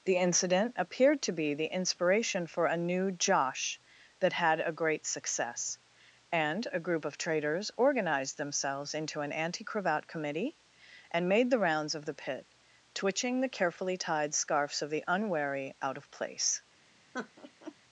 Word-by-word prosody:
The 190 -1 +3
incident 185 +5 +4
appeared 265 - +4
to 215 - 0
be 155 -5 -1
the 155 +2 -2
inspiration 185 +1 +2
for 165 +1 0
a 165 - +1
new 180 +3 0
"josh" 180 -2 +2 0.4
that 185 -2 +3
had 160 -2 +4
a 170 - -1
great 160 -1 0
success, - - -2 0.5
and 165 +6 +1
a 180 -2 -3
group 165 -3 -1
of 145 - -5
traders 160 +4 -1
organized 205 - +2
themselves 145 -1 -3
into 155 0 -4
an 145 - -5
"anti 165 +7 -3
cravat 175 -10 -1
committee," 160 - -5 0.5
and 170 +1 +1
made 245 +7 +4
the 260 -6 +4
rounds 155 -3 +2
of 155 -1 -10
the 155 - -5
Pit, - - -8 0.5
twitching 245 +7 0
the 265 0 -1
carefully 185 0 -1
tied 155 -5 -1
scarfs 145 -2 +1
of 145 - -4
the 155 -1 -3
unwary 150 -8 -1
out 135 0 -3
of 140 - -19
place. - - 0
170 Hz, 155 wpm, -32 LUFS, 150-190 Hz, 0.5 s, incident